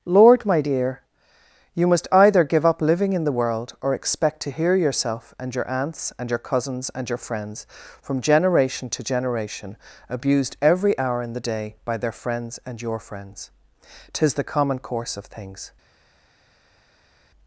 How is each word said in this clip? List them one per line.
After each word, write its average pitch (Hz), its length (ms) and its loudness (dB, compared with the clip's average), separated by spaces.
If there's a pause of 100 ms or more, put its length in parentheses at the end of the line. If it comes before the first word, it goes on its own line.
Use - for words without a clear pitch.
"Lord, 220 420 8
my 170 140 4
dear, 131 420 -2 (720)
you 170 100 2
must 175 260 2
either 190 320 6
give 151 220 2
up 165 160 4
living 175 320 2
in 175 100 0
the 151 80 0
world, 120 500 -2
or 135 120 0
expect - 480 -2
to 147 100 -6
hear 160 220 0
yourself, 135 640 -2
and 127 160 -8
your 127 160 -4
aunts, 135 480 -4
and 123 100 -6
your 120 120 -2
cousins, 127 560 -4
and 127 120 -6
your 117 120 -4
friends, 107 480 -8 (340)
from 135 180 -4
generation 151 720 2
to - 140 -10
generation, 117 760 -4 (320)
abused 139 500 0
every 185 400 2
hour 123 240 -2
in 117 120 -6
the 120 100 -8
day 110 400 -4
by 117 140 -4
their 113 160 -4
friends 120 520 -6
and 117 160 -10
your 113 180 -4
friends; 98 500 -14 (640)
'tis 151 220 0
the 139 140 -4
common 139 300 -2
course - 380 -8
of 101 80 -14
things. 95 460 -16 (1700)